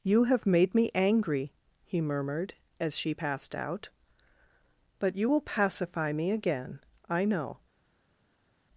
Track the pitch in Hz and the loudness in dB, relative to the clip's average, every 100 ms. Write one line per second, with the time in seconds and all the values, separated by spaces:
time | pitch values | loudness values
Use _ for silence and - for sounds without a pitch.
0 | 190 214 240 254 202 175 185 226 233 180 | 4 4 4 2 4 4 4 2 2 2
1 | 190 226 202 143 139 _ _ _ _ 175 | 2 2 2 -2 -4 _ _ _ _ -2
2 | 151 143 139 151 196 - _ _ 165 - | -2 -2 -4 -4 -6 -10 _ _ -6 -4
3 | 160 151 151 135 - 131 127 185 - _ | -4 -4 -4 -4 -6 -6 -6 -8 -10 _
4 | _ _ _ _ _ _ _ _ _ _ | _ _ _ _ _ _ _ _ _ _
5 | 190 185 226 294 - - 196 - 175 170 | -4 0 0 0 -2 0 0 0 -6 -2
6 | 156 151 170 214 190 135 131 143 _ _ | -2 0 0 0 0 -2 -6 -14 _ _
7 | - 175 202 190 127 - _ _ _ _ | -4 0 2 0 -4 -10 _ _ _ _
8 | _ _ _ _ _ _ _ | _ _ _ _ _ _ _